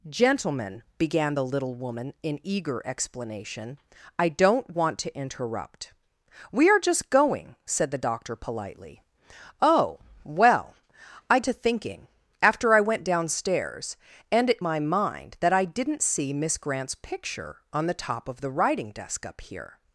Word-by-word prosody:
"Gentlemen," 145 - +1 0.2
began 155 -2 +1
the 140 -2 -1
little 130 -1 -4
woman 125 +1 -8
in 150 -2 -4
eager 175 - -4
explanation, 120 0 -7 0.4
"I 170 0 +3
don't 190 - +3
want 165 -2 0
to 165 -3 -6
interrupt." 125 -5 -8 0.6
"We 300 - +7
are 420 0 +8
just 350 -3 +1
going," 280 +2 +3
said 150 - 0
the 140 - -3
doctor 115 -2 -4
politely. 110 -5 -10 0.6
"Oh, - - +5 0.2
well, 210 - +4 0.5
I 245 +2 +6
to 255 - 0
thinking, 235 -1 -3 0.3
after 220 +2 +5
I 215 - +10
went 220 +1 0
downstairs, 170 +1 -2 0.3
and 235 +3 +4
it 240 -6 +2
my 160 -3 -2
mind 180 +7 -2
that 175 +1 +3
I 190 0 +4
didn't 270 - -4
see 140 -3 +2
Miss 155 +2 0
Grant's 135 -2 -5
picture 375 +1 -9
on 150 +2 -1
the 175 - -1
top - - -6
of 130 -1 -10
the 140 - -5
writing 190 - 0
desk - - -8
up - - -13
here. - - -14
160 Hz, 150 wpm, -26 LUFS, 135-215 Hz, 0.6 s, I